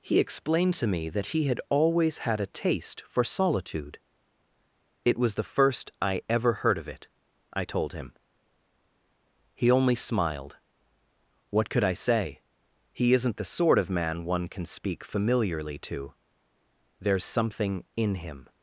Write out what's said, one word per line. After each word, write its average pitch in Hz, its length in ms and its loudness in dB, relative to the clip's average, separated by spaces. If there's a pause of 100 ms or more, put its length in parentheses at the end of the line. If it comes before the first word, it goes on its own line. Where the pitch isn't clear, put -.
He 190 180 2
explained 170 560 0
to 120 120 0
me 82 220 0
that 95 180 -2
he 156 180 -2
had 131 240 0
always 160 500 2
had 110 220 -2
a 98 60 -2
taste - 600 -4
for - 160 0
solitude. 95 760 -2 (1040)
It 120 120 4
was 117 180 0
the 107 80 -2
first - 480 0 (100)
I 95 260 0
ever 117 260 2
heard 107 260 0
of 73 80 -10
it, - 200 -12 (460)
I 95 120 -2
told 80 280 -2
him. 73 220 -10 (1400)
He 120 160 2
only 127 260 4
smiled. 78 640 -2 (920)
What 107 180 2
could 120 140 2
I 95 100 2
say? 95 480 0 (500)
He 120 220 2
isn't 123 240 2
the 98 80 -4
sort 165 320 4
of 92 120 2
man 85 360 -2
one 90 220 0
can 87 180 -6
speak - 380 -6
familiarly 98 760 -2
to. 69 360 -8 (840)
There's 98 260 0
something 107 640 0 (120)
in 107 180 2
him. 76 340 -10 (140)